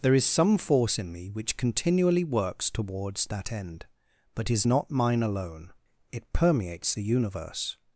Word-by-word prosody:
There 130 -1 +5
is 135 - +5
some 205 +6 +5
force 130 - +2
in 95 -6 -7
me 85 +2 -12
which 110 +2 -3
continually 175 +8 +2
works 110 - -1
towards 100 -1 -4
that 105 -1 -7
end, 90 -7 -9 0.5
but 115 0 -5
is 115 -3 +2
not 125 +6 +2
mine 120 -3 +2
alone, 90 -5 -6 0.4
it - - -11
permeates 110 - +1
the 105 - -5
universe. 110 -3 -2
110 Hz, 160 wpm, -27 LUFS, 95-130 Hz, 0.5 s, There